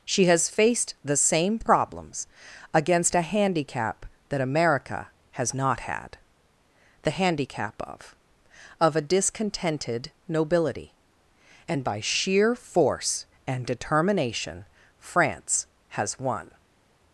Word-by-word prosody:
She 195 - +4
has 170 -1 +5
faced 225 +2 +3
the 145 +1 0
same 180 +9 +4
problems - - 0 0.5
against 170 +2 +4
a 175 - +5
handicap 190 -5 -2 0.2
that 140 -1 -2
America 150 +2 +1 0.2
has 125 0 -2
not 135 -2 -1
had - - -8 0.9
the 155 - +1
handicap 165 -5 -2
of - - -15 0.6
of 160 -1 +4
a 160 - +2
discontented 160 - -1 0.2
nobility. 165 +1 -1 0.7
And 140 - -2
by 105 -3 -4
sheer 200 - +3
force - - 0 0.2
and 125 -2 -5
determination 125 - -1 0.3
France - - +1 0.2
has - - -4
won. - - -5
160 Hz, 105 wpm, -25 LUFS, 135-185 Hz, 0.9 s, has